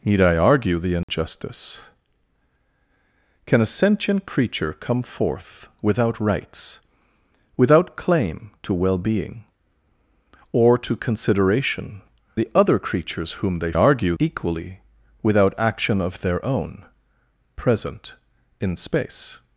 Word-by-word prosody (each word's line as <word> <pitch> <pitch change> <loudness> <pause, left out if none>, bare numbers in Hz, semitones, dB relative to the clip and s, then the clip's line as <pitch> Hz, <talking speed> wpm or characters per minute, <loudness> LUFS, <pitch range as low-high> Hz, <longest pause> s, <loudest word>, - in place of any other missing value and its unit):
Need 105 -2 +2
I 90 -3 +6
argue 90 - +4
the 90 +1 -2
injustice? 85 0 -3 1.7
Can 120 - +4
a 110 - +2
sentient 195 - +2
creature 105 - -2
come 125 +1 -3
forth - - -6 0.2
without 115 +2 +1
rights, 105 -4 -2 0.8
without 155 +7 +5
claim 155 -10 -1
to 105 - -2
well 95 +1 +1
being, 110 +3 -4 1.1
or 120 +1 +5
to 120 0 -3
consideration 110 +1 0 0.3
the - - -2
other - - +5
creatures 80 0 -5
whom 90 -5 -3
they 85 0 -3
argue, 90 - +3
equally 90 - -4 0.4
without 105 -3 +3
action 110 -2 0
of 90 +1 -5
their 90 -2 -2
own, - - -4 0.7
present - - -2 0.4
in 90 -3 -3
space? - - -3
105 Hz, 110 wpm, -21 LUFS, 90-120 Hz, 1.7 s, I